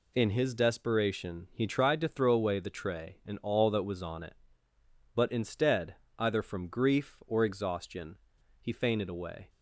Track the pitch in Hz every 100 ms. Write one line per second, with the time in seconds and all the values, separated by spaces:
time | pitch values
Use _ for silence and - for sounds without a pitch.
0 | _ 127 110 110 131 120 117 117 120 110
1 | 104 95 87 85 - - 107 - 131 151
2 | 160 - 127 117 107 98 92 - 101 85
3 | 80 101 - 104 104 104 110 104 98 92
4 | 87 80 82 - - _ _ _ _ _
5 | _ - 123 120 110 - 151 107 82 -
6 | _ - 113 110 - 95 87 117 131 139
7 | 139 - - 110 113 98 98 87 - 92
8 | 78 - _ _ _ _ - - 123 113
9 | 90 87 85 85 - _